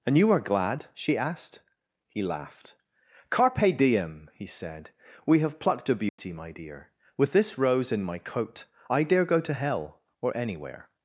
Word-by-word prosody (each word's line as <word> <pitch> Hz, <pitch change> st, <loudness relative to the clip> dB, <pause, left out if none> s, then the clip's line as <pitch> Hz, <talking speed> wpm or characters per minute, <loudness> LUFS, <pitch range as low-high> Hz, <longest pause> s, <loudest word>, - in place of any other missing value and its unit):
"And 135 Hz, +4 st, +4 dB
you 210 Hz, +6 st, +7 dB
are 195 Hz, -, +5 dB
glad?" 95 Hz, -5 st, -1 dB
she -, -, 0 dB
asked. -, -, -4 dB, 0.5 s
He -, -, -5 dB
laughed. -, -, -8 dB, 0.5 s
"Carpe 225 Hz, -, +4 dB
diem," 90 Hz, -, +1 dB
he -, -, -12 dB
said. 80 Hz, -1 st, -10 dB, 0.4 s
"We 160 Hz, 0 st, +7 dB
have 155 Hz, 0 st, -2 dB
plucked -, -, 0 dB
a 130 Hz, -, +4 dB
beauty, 100 Hz, -4 st, -6 dB
my 80 Hz, 0 st, -12 dB
dear. 75 Hz, -3 st, -15 dB, 0.3 s
With 140 Hz, +1 st, +2 dB
this 210 Hz, +2 st, +3 dB
rose 130 Hz, -1 st, +2 dB
in 100 Hz, -, -1 dB
my 85 Hz, -2 st, -5 dB
coat 85 Hz, -, -6 dB, 0.3 s
I 140 Hz, +5 st, +3 dB
dare 185 Hz, +3 st, +4 dB
go 170 Hz, -1 st, +3 dB
to 160 Hz, -2 st, -3 dB
hell 135 Hz, -, -4 dB, 0.2 s
or -, -, -2 dB
anywhere." 105 Hz, -11 st, -7 dB
130 Hz, 175 wpm, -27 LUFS, -, 0.5 s, you